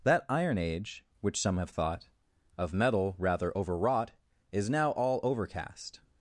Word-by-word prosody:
That - - +5
iron 165 -10 +2
age 85 +4 -4
which 100 - 0
some 95 -3 +2
have 90 -2 -3
thought 80 +1 -3 0.5
Of 90 -1 -3
metal 95 -3 +3
rather 90 0 0
overwrought 90 -3 +1 0.4
Is 100 +3 0
now 150 +2 +3
all 130 0 +1
overcast! 120 -6 -4
100 Hz, 145 wpm, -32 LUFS, 90-120 Hz, 0.5 s, That